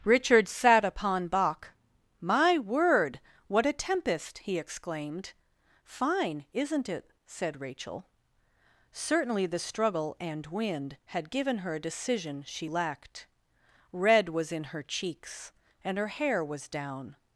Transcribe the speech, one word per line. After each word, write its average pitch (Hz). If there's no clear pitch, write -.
Richard 226
sat 226
upon 185
Bach. 170
"My 285
word! 240
What 220
a 294
tempest!" 294
he 185
exclaimed. 156
"Fine, 254
isn't 269
it?" -
said 151
Rachel. 131
Certainly 247
the 170
struggle 175
and 156
wind 165
had 160
given 262
her 180
a 160
decision 160
she -
lacked; 160
red 196
was 160
in 156
her 147
cheeks, -
and 196
her 208
hair 226
was 147
down. 139